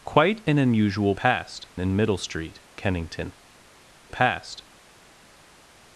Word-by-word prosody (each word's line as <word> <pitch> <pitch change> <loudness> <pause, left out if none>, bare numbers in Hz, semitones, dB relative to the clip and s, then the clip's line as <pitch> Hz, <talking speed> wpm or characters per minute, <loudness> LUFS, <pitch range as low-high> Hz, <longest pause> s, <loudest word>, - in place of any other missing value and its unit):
Quite 185 +9 +4
an 150 -1 +4
unusual 105 -6 +3
passed 125 +5 -1
in 95 +1 -1
Middle 105 -2 +2
Street, 80 -3 -8 0.2
Kennington. 85 -4 -5 0.7
Passed. - - -1
105 Hz, 90 wpm, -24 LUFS, 95-125 Hz, 0.7 s, Quite